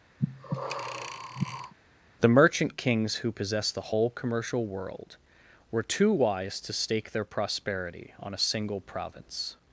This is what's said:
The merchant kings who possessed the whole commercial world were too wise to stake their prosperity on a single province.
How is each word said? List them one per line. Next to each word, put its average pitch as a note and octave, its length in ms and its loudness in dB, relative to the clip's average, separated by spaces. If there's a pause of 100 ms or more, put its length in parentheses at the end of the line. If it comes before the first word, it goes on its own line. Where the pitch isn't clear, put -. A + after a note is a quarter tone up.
(2250)
The A#2 60 8
merchant D3 480 6
kings A2 400 2
who A#2 160 -2
possessed G#2+ 440 -2
the A2+ 200 -4
whole A#2 160 4
commercial A#2 560 -2
world - 480 -8 (560)
were A2+ 140 0
too G#3 260 4
wise G2+ 520 2
to - 100 -8
stake - 400 -2
their A2 100 -2
prosperity F#2 960 -4
on G2+ 160 -8
a - 40 -8
single G#2 420 -2
province. - 760 -10 (180)